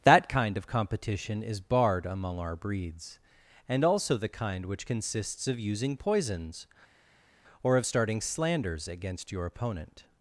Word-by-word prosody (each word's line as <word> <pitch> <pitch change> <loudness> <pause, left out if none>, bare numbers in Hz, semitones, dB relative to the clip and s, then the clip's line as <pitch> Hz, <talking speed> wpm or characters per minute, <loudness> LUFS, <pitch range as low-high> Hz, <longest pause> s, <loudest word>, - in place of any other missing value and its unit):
That - - +11
kind 120 -7 +2
of 95 - -5
competition 110 -2 -2
is 110 -3 -5
barred 95 -3 +3
among 90 -1 -5
our 85 -1 -4
breeds; 85 -3 -7 0.5
and 130 +5 +3
also 175 -6 +4
the 110 0 -3
kind 95 -5 -5
which 100 +2 -6
consists 110 -2 -2
of 130 -3 -1
using 110 +6 -2
poisons, 100 - -1 1.0
or 130 0 +6
of 125 -1 +3
starting 110 -3 +2
slanders 140 - 0
against 90 +1 -8
your 90 -3 -4
opponent. 90 -2 -7
105 Hz, 145 wpm, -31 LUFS, 90-125 Hz, 1.0 s, That